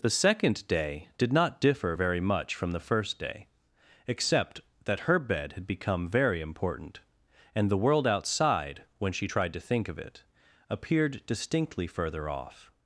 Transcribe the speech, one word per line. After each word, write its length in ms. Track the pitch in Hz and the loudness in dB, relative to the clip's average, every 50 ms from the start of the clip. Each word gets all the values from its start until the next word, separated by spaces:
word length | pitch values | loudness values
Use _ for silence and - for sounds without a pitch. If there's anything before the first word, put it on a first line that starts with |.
The 80 | - 117 | 2 2
second 580 | - - - 196 214 214 - 147 107 - - | 2 4 4 4 4 4 2 2 2 0 0
day 420 | - 90 80 78 73 71 78 - - _ - | 0 0 0 0 -2 -6 -8 -12 -16 _ 0
did 120 | 127 120 | 2 4
not 300 | 131 160 170 151 - - | 6 4 4 4 0 4
differ 340 | - 139 139 - - 87 82 | 4 4 4 4 0 -2 0
very 280 | 90 92 90 87 87 | 2 2 2 2 2
much 340 | 90 98 101 85 - - - | 2 2 2 0 0 -4 -6
from 160 | - - 87 | -4 -2 -2
the 80 | 87 85 | -2 -4
first 400 | - - 117 110 104 - - _ | -2 0 0 0 0 -2 -8 _
day, 280 | - - - - - _ _ _ _ _ _ _ _ _ - _ _ | -8 -8 -8 -10 -18 _ _ _ _ _ _ _ _ _ -20 _ _
except 540 | - 117 - - - 165 135 98 - - - _ _ _ _ _ | -8 -4 -2 0 2 2 2 0 -2 -8 -20 _ _ _ _ _
that 160 | - 101 95 | -4 -4 -2
her 180 | - - 175 180 | 0 0 0 0
bed 340 | 139 113 98 76 71 71 - | 2 0 -2 -2 -2 -6 -8
had 140 | 90 90 | -12 -6
become 400 | 98 98 - - - 95 87 87 | -6 -6 -4 -2 -2 -2 0 -2
very 320 | 87 101 127 139 123 92 82 | 0 0 2 2 2 0 -2
important, 640 | 78 78 78 - - 90 73 - 80 - - - _ _ _ _ _ _ _ - - _ _ | -4 -8 -6 -4 -4 -4 -4 -4 -10 -14 -16 -18 _ _ _ _ _ _ _ -20 -20 _ _
and 160 | 110 104 101 | 0 2 2
the 140 | 101 95 104 | 2 4 4
world 240 | 135 151 151 131 | 4 4 4 4
outside, 760 | 123 104 98 - - - - 156 151 120 82 73 71 71 - - _ _ | 2 0 0 -2 -4 -2 0 2 2 2 0 -2 -6 -10 -14 -18 _ _
when 140 | _ 104 95 | _ -2 -2
she 160 | 90 - 101 | 0 -2 -4
tried 300 | 95 - 110 92 85 78 | -2 0 0 0 0 -2
to 60 | 87 | -8
think 280 | - - 120 120 101 - | -2 0 0 0 0 -2
of 80 | 80 | -6
it, 260 | 80 78 - _ - _ _ _ _ _ _ _ _ _ _ | -8 -10 -12 _ -20 _ _ _ _ _ _ _ _ _ _
appeared 560 | - - - - 165 160 156 147 135 - _ | -6 -6 -2 0 2 2 2 0 -2 -8 _
distinctly 600 | - - - - - - 165 160 - - - 90 | -4 -4 -4 -2 -2 0 0 0 -2 -2 -4 -4
further 420 | 80 - - 85 80 78 78 76 76 | -4 -2 -2 -2 -2 -2 -4 -4 -4
off. 420 | 71 69 64 - - - - - _ _ _ | -4 -6 -8 -12 -18 -20 -20 -20 _ _ _